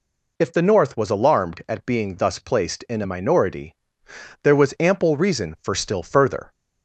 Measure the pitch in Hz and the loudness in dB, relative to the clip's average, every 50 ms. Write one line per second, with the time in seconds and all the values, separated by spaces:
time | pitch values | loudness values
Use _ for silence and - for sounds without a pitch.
0 | _ _ _ _ _ _ _ _ 170 165 _ 180 170 190 220 202 156 135 - - | _ _ _ _ _ _ _ _ -4 0 _ 0 2 4 4 4 4 2 -2 -6
1 | 107 101 107 101 113 147 151 110 92 85 85 - - - 110 110 _ - 123 117 | -2 -2 0 2 4 4 4 4 0 -4 -8 -14 -8 -8 -8 -8 _ -4 -2 -2
2 | 107 98 92 87 107 95 - - _ - 135 110 90 82 - - - - 120 110 | -2 -4 -4 -2 -2 -2 -2 -4 _ -2 -2 -2 -2 -2 -6 -12 -10 -8 -6 -6
3 | 104 92 90 90 92 123 175 165 110 90 78 73 71 85 _ _ _ _ _ _ | -6 -6 -6 -6 -2 0 2 2 0 0 -4 -10 -14 -16 _ _ _ _ _ _
4 | _ _ - - - - - _ - 143 147 143 143 135 - - 165 175 196 185 | _ _ -20 -20 -20 -20 -20 _ 2 4 4 4 4 2 2 0 0 0 0 2
5 | 185 165 151 135 180 202 170 - 95 78 80 _ _ - 98 - - - 107 90 | 0 -2 0 0 0 -2 -2 -2 -6 -8 -10 _ _ -6 -6 -6 -4 -6 -6 -6
6 | 85 - - 139 139 110 - - - _ _ _ _ _ _ _ | -6 0 2 2 2 2 0 -8 -12 _ _ _ _ _ _ _